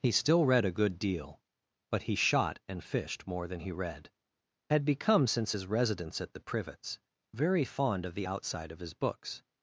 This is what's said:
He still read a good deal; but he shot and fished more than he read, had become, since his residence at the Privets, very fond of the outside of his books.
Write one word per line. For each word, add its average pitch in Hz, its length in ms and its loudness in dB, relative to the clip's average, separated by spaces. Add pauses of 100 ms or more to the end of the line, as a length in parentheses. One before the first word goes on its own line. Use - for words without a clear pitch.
He 123 80 2
still 156 380 4
read 127 180 6
a 95 60 2
good 101 260 2
deal; 87 440 -2 (500)
but - 120 0
he 107 120 0
shot 95 520 2
and 92 160 -6
fished - 440 -4
more 90 200 -2
than 87 120 -6
he 87 120 -4
read, 82 380 -6 (580)
had 151 160 2
become, 147 440 4
since 113 260 0
his 98 160 -4
residence 98 560 0
at - 140 -8
the - 60 -10
Privets, - 580 -6 (340)
very 160 320 2
fond 104 400 0
of 87 80 -6
the 92 140 -4
outside 90 480 -4
of 82 80 -12
his 85 120 -8
books. - 520 -6 (180)